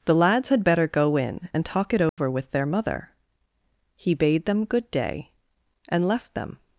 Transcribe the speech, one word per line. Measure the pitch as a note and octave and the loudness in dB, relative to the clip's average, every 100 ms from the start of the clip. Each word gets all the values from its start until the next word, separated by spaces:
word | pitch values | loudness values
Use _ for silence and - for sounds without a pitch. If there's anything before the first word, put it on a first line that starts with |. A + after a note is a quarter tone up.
The | - | 4
lads | E3 F3 A#3 C4 | 4 4 2 2
had | C4+ | 2
better | F#3 E3+ D#3+ | 2 2 2
go | D3 D3 | 2 2
in | D3 A#2+ G2 F3 | 2 -2 -6 -6
and | D#3 | -6
talk | D#3+ F#3+ G3+ | -2 -4 -2
it | A3 | 0
over | D#3+ - C3+ | 0 0 -4
with | C3 C3+ | -4 -4
their | C#3 | -4
mother. | C#3+ F#3+ A3 - - _ _ _ _ _ _ _ _ | -2 -2 -4 -8 -10 _ _ _ _ _ _ _ _
He | _ F#3 | _ -2
bade | E3 D3+ D#3+ | 2 2 2
them | G#3 G#3 | 0 -2
good | A3 A#3+ A#3 | 0 -4 -2
day, | C3+ F#2+ C2+ - _ _ _ _ _ - | -6 -4 -8 -14 _ _ _ _ _ -4
and | E3+ F3+ | 0 0
left | A#3+ - | -2 -4
them. | - - - _ | -10 -10 -14 _